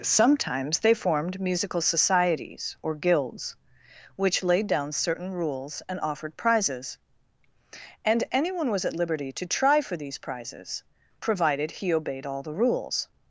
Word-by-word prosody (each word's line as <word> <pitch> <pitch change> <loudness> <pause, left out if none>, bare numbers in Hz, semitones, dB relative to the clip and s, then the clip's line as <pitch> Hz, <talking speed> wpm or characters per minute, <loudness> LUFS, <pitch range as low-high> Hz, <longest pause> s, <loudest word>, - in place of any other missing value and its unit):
Sometimes 165 - +4
they 225 +1 +6
formed 180 -1 -1
musical 185 -1 -1
societies, 170 0 +2
or 160 0 -3
guilds, 150 -5 0 0.6
which 195 -2 +2
laid 180 +3 +3
down 145 -7 -1
certain 175 +4 -1
rules 150 -5 -4
and 185 0 -5
offered 155 +1 -4
prizes; 195 - +1 1.1
and 225 +2 +3
anyone 315 0 0
was 195 -3 0
at - - -2
liberty 160 -5 -2
to 180 - -5
try 275 +11 +4
for 195 -12 -4
these 140 -3 -7
prizes, 120 -2 -8 0.4
provided 155 -8 +1
he 180 0 -2
obeyed 150 -4 -2
all 135 0 -5
the 150 +2 -8
rules. 240 +6 0
175 Hz, 140 wpm, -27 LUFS, 150-195 Hz, 1.1 s, they